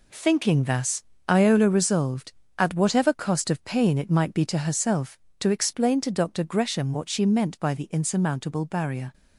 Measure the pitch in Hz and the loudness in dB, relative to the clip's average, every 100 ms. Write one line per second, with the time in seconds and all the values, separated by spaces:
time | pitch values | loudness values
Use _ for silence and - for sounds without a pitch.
0 | _ - 320 320 214 151 131 127 127 - | _ -2 0 2 4 2 2 -2 -4 -8
1 | - - - 185 202 220 214 190 185 190 | -10 -14 0 4 6 4 4 2 0 0
2 | 135 131 - - _ - 180 175 202 247 | 0 -4 -10 -20 _ -2 -2 2 2 4
3 | 262 - - 175 - 156 - 247 226 139 | 2 0 -2 -2 0 -4 -2 0 2 2
4 | - 165 160 - 160 156 151 156 233 180 | 2 0 2 0 -2 -2 -2 -2 0 -2
5 | 131 - - _ 196 208 - - 240 269 | -4 -12 -20 _ -2 0 -4 0 0 0
6 | 262 190 170 - 165 196 233 - 135 139 | -2 -2 -2 -2 -4 -2 -2 -2 -2 -4
7 | 160 - 202 220 190 - 151 143 147 156 | -6 0 2 2 0 -2 -4 -4 -4 -4
8 | 160 190 180 135 156 151 156 180 151 131 | -2 -2 -2 -2 -4 -6 -4 -4 -4 -6
9 | 131 _ _ | -10 _ _